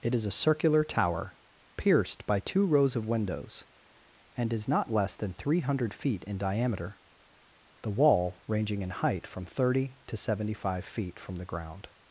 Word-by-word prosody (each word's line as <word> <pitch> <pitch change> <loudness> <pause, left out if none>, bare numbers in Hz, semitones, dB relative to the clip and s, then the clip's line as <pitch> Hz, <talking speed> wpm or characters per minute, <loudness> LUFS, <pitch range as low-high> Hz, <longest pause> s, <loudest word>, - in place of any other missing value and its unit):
It 120 +1 0
is 115 -3 +2
a 105 - -2
circular 155 - +5
tower, 85 - -1 0.4
pierced - - +2
by 105 -1 +2
two 195 - +2
rows 140 -6 +4
of 115 -2 -2
windows, 110 -5 -3 0.7
and 120 -2 -2
is 110 -2 -2
not - - +1
less 100 -3 +2
than 100 -4 -5
three 145 - 0
hundred 135 -7 -1
feet 115 -11 -3
in 100 0 -6
diameter, 100 -1 -2 0.9
the 110 - -3
wall 95 - +4
ranging 105 -2 -1
in 95 - -5
height 90 - -2
from 95 - -9
thirty 130 +4 0
to 110 - -5
seventy 110 -1 0
five 95 -3 -4
feet 95 -5 -6
from 95 - -9
the 90 0 -8
ground. 85 +2 -9
105 Hz, 175 wpm, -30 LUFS, 95-125 Hz, 0.9 s, circular